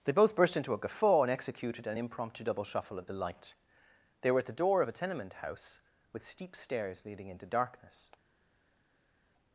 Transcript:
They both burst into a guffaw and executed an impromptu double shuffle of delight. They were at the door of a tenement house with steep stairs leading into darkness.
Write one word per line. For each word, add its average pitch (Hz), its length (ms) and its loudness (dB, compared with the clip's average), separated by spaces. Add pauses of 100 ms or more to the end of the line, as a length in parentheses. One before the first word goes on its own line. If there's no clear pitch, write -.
They 143 60 4
both 214 240 6
burst 175 220 6
into 139 160 0
a 104 60 -2
guffaw 170 420 6
and 123 100 4
executed 120 540 -4
an 110 140 -2
impromptu 117 480 -6
double 104 180 0
shuffle 98 360 -4
of 90 80 -10
delight. 95 500 -6 (680)
They 127 100 2
were 127 100 6
at 123 60 -8
the 123 60 -8
door 180 300 2
of 131 80 2
a 113 40 -8
tenement 147 420 -6
house - 460 -10 (320)
with - 140 -10
steep - 300 -12
stairs 101 480 -6
leading 101 240 -10
into 92 180 -12
darkness. - 640 -4 (1400)